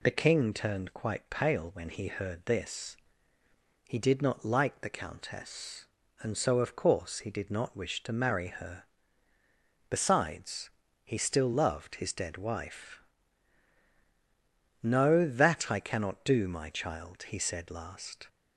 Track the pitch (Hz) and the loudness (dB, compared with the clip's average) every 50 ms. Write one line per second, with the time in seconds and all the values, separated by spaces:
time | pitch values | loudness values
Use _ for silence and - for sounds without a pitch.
0 | - 127 - - - 156 165 156 123 107 104 - - 107 104 95 92 85 _ - | 4 2 2 6 6 6 6 6 4 2 0 0 -2 -2 -2 -2 -4 -8 _ -4
1 | - 113 98 - - _ - - 143 156 147 92 80 85 98 87 85 78 - - | -2 -2 -2 -2 -6 _ -4 0 2 2 2 0 -4 -6 -10 -10 -10 -8 -8 -6
2 | 98 90 - - 98 92 87 85 - - 117 98 - - - - - - - - | -6 -6 -6 -6 -6 -6 -6 -8 0 0 0 0 0 -6 -10 -12 -12 -12 -14 -18
3 | _ _ _ _ _ _ _ _ _ _ _ _ _ _ _ _ _ - - 117 | _ _ _ _ _ _ _ _ _ _ _ _ _ _ _ _ _ -6 -6 2
4 | - 131 135 131 143 135 - - - 107 117 131 143 123 - _ - 107 - - | 4 4 4 4 2 0 0 0 -2 2 2 4 2 2 -2 _ -10 -8 -8 -8
5 | 92 82 80 82 - - - - - - - - - - - - - _ _ _ | -10 -10 -10 -12 -12 -12 -10 -10 -12 -12 -12 -12 -12 -12 -14 -14 -18 _ _ _
6 | _ _ _ _ - 110 104 - - 131 127 123 120 - - - - 180 127 87 | _ _ _ _ -6 -6 -4 0 2 4 4 4 2 0 -2 4 6 6 6 6
7 | 87 - - - - 104 98 104 98 - 98 107 123 - - 98 90 - - - | 2 -8 -10 -8 -8 -6 -6 -6 -4 -2 -2 -2 -2 -4 -6 -8 -8 -6 -6 -8
8 | - - 113 117 127 127 107 90 87 90 - - - 87 87 90 - _ _ _ | -6 -4 -2 0 0 0 0 0 -2 -6 -8 -10 -10 -10 -12 -14 -16 _ _ _
9 | _ _ _ _ _ _ _ _ _ _ _ _ _ _ _ _ _ _ - - | _ _ _ _ _ _ _ _ _ _ _ _ _ _ _ _ _ _ -2 0
10 | - - 196 160 92 78 78 87 90 - - - - - _ _ _ _ _ _ | 4 4 4 4 4 0 -6 -12 -12 -12 -10 -10 -12 -12 _ _ _ _ _ _
11 | _ - 117 107 - - - 139 131 123 120 139 156 113 76 76 - - - - | _ -8 -4 -4 -2 2 2 2 2 4 2 2 2 2 2 -2 -10 -14 -10 -8
12 | 87 - - - 92 82 78 90 98 113 117 92 71 73 - - - - - - | -6 -6 -6 -6 -8 -8 -8 -8 -6 -4 -4 -4 -6 -8 -12 -16 -16 -18 -20 -20
13 | _ _ _ _ _ _ _ _ _ _ _ _ _ _ _ _ _ _ _ _ | _ _ _ _ _ _ _ _ _ _ _ _ _ _ _ _ _ _ _ _
14 | _ _ _ _ _ _ _ _ _ _ _ _ _ _ _ _ - 113 123 131 | _ _ _ _ _ _ _ _ _ _ _ _ _ _ _ _ 0 2 4 4
15 | 135 147 160 170 175 151 120 117 143 170 160 - - - 110 101 - - - 113 | 6 6 6 6 4 2 6 6 6 6 6 2 0 -2 -2 -2 0 -2 -2 0
16 | 104 98 92 - _ - 135 117 98 92 87 82 78 76 - - - 87 82 80 | 0 -2 -4 -4 _ 2 4 4 4 0 -4 -6 -8 -8 -8 -6 -6 -6 -8 -8
17 | 85 87 92 - - - - 95 - - - 87 82 - 87 82 82 85 87 - | -12 -14 -14 -16 -12 -10 -6 -4 -4 -4 -4 -6 -8 -10 -12 -10 -10 -12 -12 -14
18 | - - - _ - - _ _ _ _ _ | -14 -14 -14 _ -18 -20 _ _ _ _ _